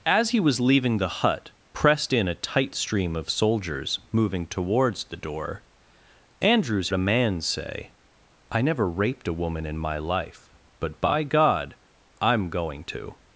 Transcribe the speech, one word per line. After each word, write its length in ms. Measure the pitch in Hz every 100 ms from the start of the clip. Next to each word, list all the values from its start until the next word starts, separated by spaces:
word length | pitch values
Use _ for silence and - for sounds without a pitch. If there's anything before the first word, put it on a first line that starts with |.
As 260 | 160 196 233
he 80 | 233
was 200 | 156 123
leaving 380 | 123 135 123 110
the 240 | 90 -
hut, 300 | 107 78 - _ _
pressed 380 | - 147 151 -
in 160 | 123 92
a 80 |
tight 380 | 85 - 139 117
stream 420 | - - 104 90
of 140 | 80 78
soldiers 720 | - 107 113 87 69 69 - -
moving 360 | 113 107 92 85
towards 560 | - 90 113 131 92
the 140 | - 82
door, 440 | 82 76 76 - _ _ _ _ _ _ _ _
Andrews 480 | 196 233 135 104 87
a 160 | 92 95
man 320 | 117 120 87
say: 520 | 80 - - - - _ _ _ _ _ _
"I 120 | 113
never 280 | 135 143 95
raped 380 | 85 107 131 -
a 100 | 82
woman 260 | 85 80
in 140 | 78 78
my 200 | 80 76
life, 540 | 78 92 78 - - - _ _
but 200 | 80 -
by 220 | - 151
God, 540 | 147 151 156 87 71 - _ _ _ _
I'm 280 | 110 120 90
going 340 | 87 82 73 -
to. 280 | 62 52 - _